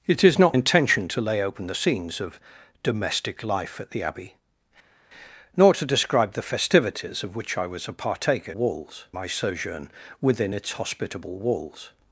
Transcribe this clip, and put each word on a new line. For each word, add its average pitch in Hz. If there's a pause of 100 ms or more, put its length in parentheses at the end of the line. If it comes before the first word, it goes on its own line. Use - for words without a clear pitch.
It -
is 180
not 180
intention 127
to -
lay 110
open 98
the 87
scenes 92
of 90 (420)
domestic 104
life 98
at -
the 107
Abbey, 85 (1200)
nor 185
to -
describe 123
the 110
festivities -
of 95
which -
I 90
was 90
a 101
partaker -
walls 90
my 92
sojourn 87 (300)
within 117
its 104
hospitable -
walls. 87 (200)